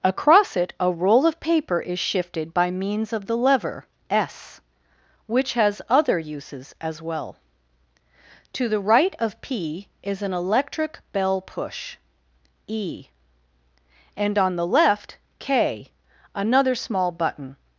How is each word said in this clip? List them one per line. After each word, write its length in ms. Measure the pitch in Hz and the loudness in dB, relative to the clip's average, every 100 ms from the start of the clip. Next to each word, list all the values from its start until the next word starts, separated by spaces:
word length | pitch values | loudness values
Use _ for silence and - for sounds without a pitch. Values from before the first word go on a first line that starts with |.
Across 540 | 190 - - 359 392 190 | 0 2 6 6 6 -2
it 160 | 180 - | -2 0
a 120 | 180 | -2
roll 360 | 170 185 233 320 | 2 4 6 4
of 120 | 311 | 0
paper 400 | 311 330 - 175 | 0 0 0 -4
is 200 | - 180 | -2 -4
shifted 540 | - 190 170 165 160 | -2 -2 -2 -6 -2
by 180 | 180 180 | 0 0
means 420 | 185 196 208 220 | 0 -2 -2 -2
of 140 | 220 196 | -4 -4
the 100 | 233 | 0
lever 480 | 254 269 170 120 - _ _ | 2 2 0 -8 -14 _ _
S, 520 | 214 156 - - - _ _ _ _ _ _ - | 0 0 -8 -20 -20 _ _ _ _ _ _ -2
which 260 | 240 262 | 0 0
has 280 | 240 208 202 - | 2 0 0 2
other 280 | 262 311 180 | 2 4 0
uses 560 | 156 147 - 135 135 - | -2 -10 -10 -14 -14 -8
as 200 | 160 156 | -8 -6
well. 360 | 160 160 110 - _ _ _ _ _ _ _ _ - - _ | -6 -6 -8 -14 _ _ _ _ _ _ _ _ -20 -20 _
To 140 | - 240 | -4 0
the 120 | 208 | 0
right 360 | 196 233 349 - | 4 4 4 0
of 200 | 226 - | -4 -4
P 460 | - 240 160 165 202 _ | -6 -4 -4 -6 -10 _
is 200 | 202 190 | -6 -4
an 120 | 202 | -4
electric 680 | 180 185 220 285 - 311 - _ | -2 0 0 0 -4 -6 -6 _
bell 260 | 196 190 190 | -2 0 -2
push, 580 | 190 - 110 - - - _ _ _ _ _ _ - | -4 -8 -8 -8 -14 -16 _ _ _ _ _ _ -8
E, 400 | 220 190 113 - _ _ _ _ _ _ _ _ _ _ - | -6 -4 -8 -14 _ _ _ _ _ _ _ _ _ _ -4
and 200 | 208 202 | 0 2
on 180 | 190 | 2
the 120 | 175 175 | 0 2
left 500 | 247 320 208 - - _ _ | 4 4 2 -6 -20 _ _
K, 480 | - 269 170 107 135 _ _ _ _ | -2 2 2 -2 -12 _ _ _ _
another 420 | - 208 262 262 | -4 2 2 2
small 380 | 247 - 196 180 | -2 -4 -2 -2
button. 440 | 170 160 - 131 139 _ | -2 -4 -4 -14 -14 _